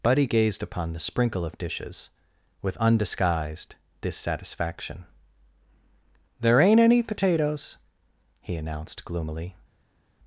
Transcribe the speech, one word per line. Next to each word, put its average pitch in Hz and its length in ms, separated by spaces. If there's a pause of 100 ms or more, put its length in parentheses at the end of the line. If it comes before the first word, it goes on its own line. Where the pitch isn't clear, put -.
Buddy 135 220
gazed 110 380
upon 85 300
the 82 60
sprinkle 110 460
of 80 120
dishes - 520 (520)
with 95 160
undisguised 90 1000 (260)
dissatisfaction. 82 1040 (1400)
"There 117 200
ain't 214 200
any 233 220
potatoes," 160 760 (640)
he 90 160
announced 78 480
gloomily. 82 540 (680)